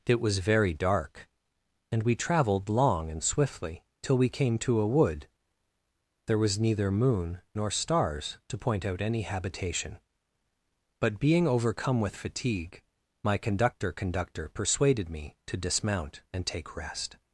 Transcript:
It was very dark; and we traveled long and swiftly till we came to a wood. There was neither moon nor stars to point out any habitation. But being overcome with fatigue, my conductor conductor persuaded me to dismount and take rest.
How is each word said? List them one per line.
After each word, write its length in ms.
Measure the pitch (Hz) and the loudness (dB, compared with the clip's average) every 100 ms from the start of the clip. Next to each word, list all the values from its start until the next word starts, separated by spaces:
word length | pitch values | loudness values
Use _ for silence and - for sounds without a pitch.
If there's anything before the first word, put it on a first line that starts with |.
| - | 2
It 120 | 120 | 2
was 200 | 113 95 | 2 0
very 340 | 90 110 101 | 2 4 4
dark; 560 | 76 92 98 73 - - _ _ _ _ _ _ | 2 2 2 -2 -14 -20 _ _ _ _ _ _
and 100 | 113 | 0
we 140 | 113 | 2
traveled 540 | 117 - 170 117 98 98 | 0 2 2 4 2 2
long 420 | 107 135 87 80 | 2 4 2 -2
and 120 | 78 | -4
swiftly 600 | - - 139 - 85 85 _ _ | -2 0 0 -2 -10 -10 _ _
till 160 | - 127 | 0 2
we 120 | 123 | 2
came 280 | - 131 113 | 2 0 0
to 220 | - 113 | 2 2
a 80 | 104 | 2
wood. 400 | 139 117 78 - _ _ _ _ _ _ _ _ _ | 4 2 0 -12 _ _ _ _ _ _ _ _ _
There 140 | - 107 | -2 2
was 180 | 107 101 | 2 2
neither 320 | 113 107 98 | 2 2 2
moon 520 | 98 131 107 85 90 _ | 2 2 2 -2 -8 _
nor 160 | 107 107 | -6 -4
stars 720 | - - 165 101 73 - - _ | -4 0 2 2 -2 -8 -14 _
to 80 | 101 | -4
point 260 | - 104 | -2 0
out 180 | 101 92 | -2 -2
any 200 | 104 117 | -2 -2
habitation. 760 | 87 92 90 - 87 - - - _ _ _ _ _ _ _ _ _ _ | -2 -4 -4 -4 -4 -4 -6 -12 _ _ _ _ _ _ _ _ _ _
But 200 | 117 107 | -2 2
being 280 | 143 170 170 | 2 4 4
overcome 540 | 123 117 - - 123 | 2 2 0 0 0
with 140 | 101 | 0
fatigue, 680 | - 98 - 127 98 82 - _ _ _ _ | -4 -8 -4 -2 -2 -4 -14 _ _ _ _
my 140 | 104 101 | 0 0
conductor 540 | 117 98 120 - 95 | 0 2 2 2 -6
conductor 580 | - 95 90 85 - 76 | -2 -2 -2 -4 -6 -8
persuaded 640 | - 101 - 143 120 82 | -4 -2 2 2 2 -2
me 260 | 78 76 _ - | -8 -12 _ -10
to 100 | 92 | -6
dismount 640 | 90 - 107 98 73 - _ | -4 -2 -2 -2 -6 -14 _
and 140 | 92 90 | -8 -6
take 320 | 87 - - | -8 -10 -12
rest. 400 | 78 - - - _ | -10 -10 -12 -14 _